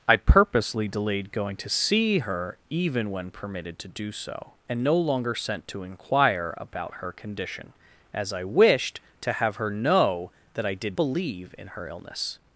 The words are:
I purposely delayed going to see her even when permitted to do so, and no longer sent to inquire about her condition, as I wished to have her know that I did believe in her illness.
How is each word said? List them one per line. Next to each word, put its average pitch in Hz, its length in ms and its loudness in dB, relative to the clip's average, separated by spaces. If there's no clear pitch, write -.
I 113 100 8
purposely 113 680 6
delayed 101 440 -2
going 101 260 -4
to - 120 -10
see 214 500 2
her 92 380 -4
even 139 420 -2
when 92 180 -6
permitted 87 500 -8
to - 80 -12
do 104 240 -6
so, - 420 -10
and 120 160 -2
no 147 120 4
longer 131 400 0
sent 98 320 -6
to 98 160 -8
inquire 92 760 0
about 92 440 -8
her 90 100 -6
condition, - 640 -10
as 101 200 -4
I 90 100 -4
wished 139 560 4
to 120 120 -2
have 110 240 0
her 110 120 -2
know 104 640 2
that 110 100 -2
I 98 80 0
did 98 240 -4
believe 135 600 -2
in 98 120 -16
her - 180 -10
illness. - 540 -10